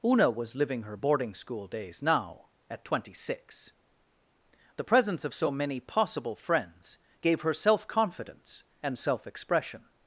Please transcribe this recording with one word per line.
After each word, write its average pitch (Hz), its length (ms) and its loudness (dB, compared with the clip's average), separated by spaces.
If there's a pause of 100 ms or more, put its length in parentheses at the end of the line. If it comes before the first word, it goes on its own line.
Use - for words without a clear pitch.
Una 220 280 6
was 113 240 -4
living 131 280 -2
her 104 140 -8
boarding 127 400 0
school 104 320 -8
days 98 340 -8
now, 131 500 -2 (200)
at - 140 -10
twenty 110 280 -4
six. - 600 -4 (1040)
The - 80 -6
presence 208 400 4
of 135 100 -4
so 156 160 2
many 139 300 -4
possible 127 560 0
friends - 640 -2 (200)
gave 165 220 4
her 160 100 0
self 208 360 4
confidence - 720 -4 (180)
and 135 160 -2
self 131 300 0
expression. - 600 -2 (220)